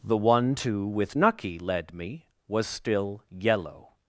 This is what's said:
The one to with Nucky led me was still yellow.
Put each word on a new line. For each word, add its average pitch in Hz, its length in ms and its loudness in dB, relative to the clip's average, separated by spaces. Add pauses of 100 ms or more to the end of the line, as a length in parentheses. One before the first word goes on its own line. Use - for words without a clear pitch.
The 110 140 2
one 120 380 4
to 104 320 -2
with 104 320 -2
Nucky 147 420 0
led 87 360 -4
me 92 360 -10 (180)
was 107 200 0
still 101 640 -2
yellow. 92 640 -2 (140)